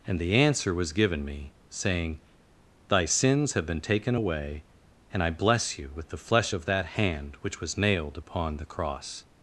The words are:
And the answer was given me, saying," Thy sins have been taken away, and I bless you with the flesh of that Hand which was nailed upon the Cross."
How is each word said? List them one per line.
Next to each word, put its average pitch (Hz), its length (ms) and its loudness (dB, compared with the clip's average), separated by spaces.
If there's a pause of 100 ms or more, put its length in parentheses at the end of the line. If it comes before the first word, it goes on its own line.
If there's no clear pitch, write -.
And 92 140 0
the 87 140 0
answer 135 400 4
was 85 200 -2
given 85 320 2
me, 71 280 -10 (160)
saying," 85 520 -2 (680)
Thy 92 160 4
sins 135 480 2
have 87 120 0
been 82 160 -2
taken 107 340 0
away, 76 520 -2 (460)
and 92 120 -2
I 82 80 2
bless 98 480 2
you 69 160 -12
with 80 160 -12
the 80 80 -10
flesh - 360 2
of 90 140 -4
that 95 200 0
Hand 76 560 -2
which - 180 -6
was - 180 -6
nailed 90 400 2
upon 80 400 -4
the 78 80 -10
Cross." - 600 -6 (160)